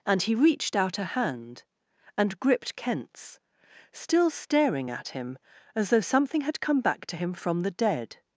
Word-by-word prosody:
And 195 -3 +3
he 225 +3 +1
reached 300 0 +3
out 190 -1 +1
a 200 - -3
hand 125 - -4 0.5
and 205 -3 +1
gripped 275 - +1
Kent's, - - -7 0.5
still 340 0 +2
staring 290 - +1
at 120 - -7
him 130 0 -8 0.4
as 215 -3 0
though 230 - +6
something 275 - +2
had 310 +2 -4
come 295 -2 +2
back - - -1
to 175 - -6
him 175 +1 -4
from 170 0 -2
the 195 +2 -2
dead. 175 - -1
205 Hz, 170 wpm, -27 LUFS, 170-280 Hz, 0.5 s, though